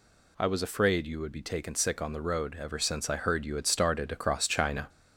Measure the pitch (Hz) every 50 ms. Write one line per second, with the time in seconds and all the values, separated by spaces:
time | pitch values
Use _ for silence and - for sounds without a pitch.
0 | _ - _ _ _ _ _ - - 95 95 87 90 - - - 104 98 92 87
1 | 76 78 80 78 78 78 76 78 71 - 95 80 - - 76 - - 92 85 -
2 | 87 76 76 76 76 85 87 82 78 71 76 76 73 78 80 76 - - 80 76
3 | - - 73 71 - 87 85 80 73 73 73 73 73 - - - 87 82 80 76
4 | 71 - 80 - - - 71 - - - - - 78 73 71 71 71 - - -
5 | _ _ _